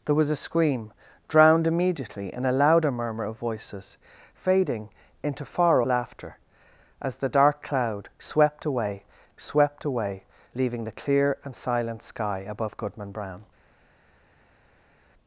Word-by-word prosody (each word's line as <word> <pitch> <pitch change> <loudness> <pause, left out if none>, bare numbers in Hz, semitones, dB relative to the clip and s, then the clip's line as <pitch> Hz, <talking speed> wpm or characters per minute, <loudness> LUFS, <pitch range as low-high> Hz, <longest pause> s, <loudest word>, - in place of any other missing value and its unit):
There 150 - +2
was 155 -1 +3
a - - +2
scream, 135 -9 +1 0.3
drowned 160 +1 +7
immediately 165 - -1
in 125 - -6
a 130 - +2
louder 150 +3 +5
murmur 115 -2 -4
of 110 - -6
voices, 110 -4 -6 0.3
fading 185 - 0 0.3
into 145 0 -4
far 170 0 +3
laughter, 125 -1 -3 0.6
as 130 -2 -4
the 135 0 -2
dark 145 +2 +4
cloud 115 -8 -2
swept 150 0 +2
away 105 -9 -3 0.3
swept 145 0 +1
away, 105 -9 -3 0.3
leaving 120 -2 -2
the 110 - -7
clear 140 0 +1
and 135 -3 -10
silent 120 -2 -2
sky 100 -3 -3
above 105 +1 -6
Goodman 105 -2 -8
Brown. 100 -1 -10
125 Hz, 130 wpm, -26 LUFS, 110-150 Hz, 0.6 s, drowned